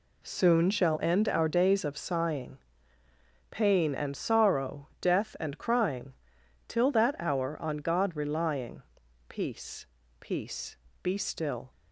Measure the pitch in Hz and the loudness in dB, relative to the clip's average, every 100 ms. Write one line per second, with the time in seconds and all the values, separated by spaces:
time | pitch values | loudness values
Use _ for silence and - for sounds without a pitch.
0 | _ _ - - 180 165 175 - 170 156 | _ _ -14 2 6 6 4 2 2 2
1 | 165 180 214 165 160 175 185 196 151 - | 2 2 2 2 2 2 4 2 0 -6
2 | - 170 165 147 127 135 _ _ _ _ | -4 -2 0 -2 -6 -14 _ _ _ _
3 | _ _ _ _ _ - 208 190 160 139 | _ _ _ _ _ 0 2 4 2 0
4 | 143 139 - 226 214 147 131 139 143 _ | -4 -4 0 4 4 2 -2 -8 -14 _
5 | 180 180 220 - 156 143 - 240 190 127 | 2 2 0 -6 -6 -6 -2 0 0 -2
6 | 127 - _ _ _ _ - 233 254 240 | -10 -18 _ _ _ _ -4 0 2 4
7 | 233 - 170 139 131 156 160 151 156 175 | 2 0 -2 0 -2 -4 -4 -4 0 0
8 | 196 151 147 151 165 143 120 - - _ | 0 -2 -2 0 0 -2 -4 -10 -18 _
9 | _ _ _ - 160 113 - - - _ | _ _ _ -6 -4 -6 -12 -14 -16 _
10 | _ _ - 170 113 - - - - _ | _ _ -4 -4 -4 -10 -12 -16 -20 _
11 | 185 196 - - 156 120 131 _ _ | -4 -2 -4 -4 -2 -4 -8 _ _